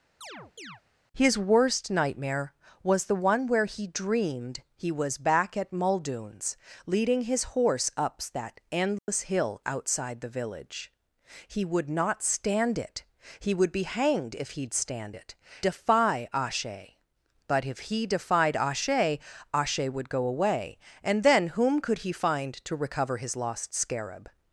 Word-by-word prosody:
His 265 Hz, -3 st, +6 dB
worst 225 Hz, +4 st, +4 dB
nightmare 140 Hz, -4 st, -1 dB, 0.3 s
was 190 Hz, -1 st, +3 dB
the 205 Hz, +1 st, +1 dB
one 195 Hz, +7 st, +3 dB
where 230 Hz, -3 st, +4 dB
he 205 Hz, 0 st, -7 dB
dreamed 165 Hz, -, -2 dB
he 170 Hz, -1 st, -3 dB
was 145 Hz, -3 st, -2 dB
back 165 Hz, +8 st, +3 dB
at 190 Hz, -2 st, -4 dB
Muldoon's, 140 Hz, -, -2 dB, 0.3 s
leading 225 Hz, +8 st, +2 dB
his 250 Hz, +1 st, +1 dB
horse 235 Hz, -, +2 dB
up -, -, -2 dB
that -, -, -8 dB
endless 200 Hz, +4 st, 0 dB
hill 180 Hz, -, -1 dB
outside 125 Hz, -2 st, -2 dB
the 125 Hz, -, -9 dB
village. 120 Hz, -2 st, -8 dB, 0.6 s
He 205 Hz, -, -2 dB
would 170 Hz, -4 st, -1 dB
not 165 Hz, +2 st, 0 dB
stand 225 Hz, +3 st, +2 dB
it! -, -, -7 dB, 0.3 s
He 200 Hz, -1 st, -1 dB
would 185 Hz, -2 st, +3 dB
be 195 Hz, -, -1 dB
hanged 245 Hz, -, 0 dB
if 145 Hz, -, -7 dB
he'd 135 Hz, -7 st, -7 dB
stand 110 Hz, -5 st, -2 dB
it! -, -, -15 dB, 0.3 s
Defy 195 Hz, -, +3 dB
Ashe. 130 Hz, -3 st, -3 dB, 0.5 s
But 135 Hz, -2 st, +1 dB
if 135 Hz, +9 st, -8 dB
he 220 Hz, +1 st, -1 dB
defied 170 Hz, -5 st, +3 dB
Ashe, 150 Hz, -, +2 dB, 0.3 s
Ashe 145 Hz, -1 st, +1 dB
would 130 Hz, -1 st, -6 dB
go 130 Hz, -2 st, -1 dB
away; 180 Hz, +12 st, 0 dB, 0.2 s
and 205 Hz, +2 st, +1 dB
then 275 Hz, -12 st, +8 dB
whom 250 Hz, -, +3 dB
could 230 Hz, -6 st, 0 dB
he 185 Hz, -3 st, -4 dB
find 145 Hz, -7 st, -1 dB
to 160 Hz, -, -4 dB
recover 135 Hz, -3 st, -2 dB
his 125 Hz, 0 st, -4 dB
lost 120 Hz, -3 st, -5 dB
scarab? -, -, -3 dB
175 Hz, 145 wpm, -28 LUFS, 135-210 Hz, 0.6 s, then